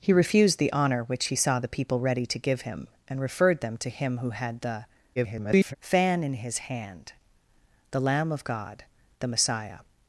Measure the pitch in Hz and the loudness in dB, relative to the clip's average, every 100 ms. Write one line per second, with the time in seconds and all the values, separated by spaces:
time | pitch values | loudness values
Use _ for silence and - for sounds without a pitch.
0 | - 180 170 214 208 - 147 143 143 123 | 6 6 6 6 6 4 0 2 2 0
1 | 117 127 - 131 - 123 123 - 131 127 | -2 -2 -2 0 2 2 -2 -4 -2 0
2 | 131 123 120 117 139 131 120 101 - _ | 2 0 -2 -2 -2 -2 -4 -10 -12 _
3 | _ 135 135 - 180 170 117 113 131 - | _ -6 -4 4 4 4 -4 -6 -8 -4
4 | 139 123 123 104 120 117 120 110 113 _ | -4 -2 -4 -4 -6 -6 -8 -8 -12 _
5 | _ 127 113 110 104 190 - - - 185 | _ -4 -2 -4 2 4 2 -4 0 2
6 | 185 175 147 127 120 - - 123 101 87 | 4 2 -2 -4 -6 -8 -6 -8 -8 -14
7 | - - _ _ _ _ _ _ _ 135 | -18 -20 _ _ _ _ _ _ _ -2
8 | 135 143 160 147 - 113 98 104 - _ | 2 2 0 -2 -4 -6 -6 -14 -20 _
9 | _ _ 123 117 - 113 104 95 - _ | _ _ -4 0 0 -2 -6 -16 -20 _